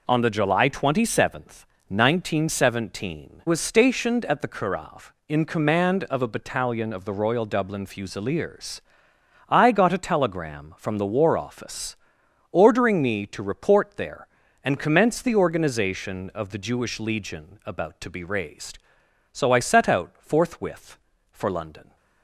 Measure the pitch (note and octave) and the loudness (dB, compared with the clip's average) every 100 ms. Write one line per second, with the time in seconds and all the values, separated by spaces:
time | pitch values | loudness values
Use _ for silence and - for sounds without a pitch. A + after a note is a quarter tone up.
0 | - A#2+ A#2 G#2 G2 F#2+ C3 - C#3+ E3 | 2 2 2 2 2 4 4 2 0 0
1 | A3+ - F2+ D2+ - - _ _ _ G2 | 0 2 0 0 -20 -20 _ _ _ 4
2 | A#2+ F3 - D#3 D#3+ - C3 A#2 G#2 - | 4 4 -2 -2 -2 2 2 2 -6 -8
3 | G2 D#2 C#2 D#2 - E3 - A3+ C4 - | -10 -10 -16 -8 -2 -2 2 4 4 2
4 | A#3+ A#3+ - D3+ - - G#2+ E2+ D2+ - | -2 -2 -2 -4 -4 -6 -4 -4 -8 -20
5 | - _ _ D3+ D#3 E3+ D3+ E3+ F3+ F#3+ | -20 _ _ -2 -2 -2 0 2 0 -2
6 | - C3 B2 - - C3+ B2 A#2 A2 F#2+ | -4 -4 -2 -6 -6 -4 -2 -2 -4 -6
7 | F#2+ G2 G#2+ A#2+ A2 G#2 F#2+ G2+ G2 - | -6 -2 -2 -2 -2 -4 -4 -8 -10 -10
8 | G2 G2 A2 E3 F2 - - - _ _ | -10 -6 -4 -4 -6 -12 -14 -16 _ _
9 | _ _ _ _ _ D#3+ A#3 G#3 F3+ F3+ | _ _ _ _ _ 4 6 6 2 2
10 | - E3 B2 F2+ D#2+ D2 D2 - - G#2+ | -2 0 0 -2 -10 -12 -16 -10 -6 -4
11 | G2+ A#2+ D#3+ G2+ D2 - - - - - | -2 2 2 2 -4 -16 -16 -12 -12 -14
12 | _ _ _ _ _ E3 G#3+ A#3 A#3+ F#3+ | _ _ _ _ _ 6 6 6 2 2
13 | C3 G#2+ G2+ - G2+ F#2+ - G3+ G3 - | 2 -2 -6 -8 -8 -4 4 4 2 -6
14 | E2 - - _ _ _ C3 C#3 D3+ D#3 | -8 -8 -20 _ _ _ -4 -2 2 4
15 | A3+ - B3+ G#3+ F3 E3 D3+ A#2 G2 F#2 | 4 0 0 2 2 2 0 0 -2 -4
16 | - F#2 F#2+ G2+ G2 G#2 G2 B2 A#2 - | -8 -10 -10 -8 -8 -8 -4 -4 -4 -6
17 | A2 A2 G2 E2+ D#2 F#2+ - F2+ D#2+ _ | -4 -4 -6 -14 -14 -16 -12 -8 -10 _
18 | G2 F2+ E2+ G2+ D#2+ - - - _ _ | -14 -12 -6 -6 -6 -14 -18 -18 _ _
19 | _ _ _ - C3 B2 - A3+ - G2 | _ _ _ -2 2 2 6 4 4 0
20 | E2 _ _ D3+ E3+ - F2 - - - | 0 _ _ 0 0 -4 -10 -10 -20 -20
21 | _ _ _ _ G#2+ F2 D#2+ D2+ - _ | _ _ _ _ -4 -4 -8 -16 -20 _
22 | _ _ | _ _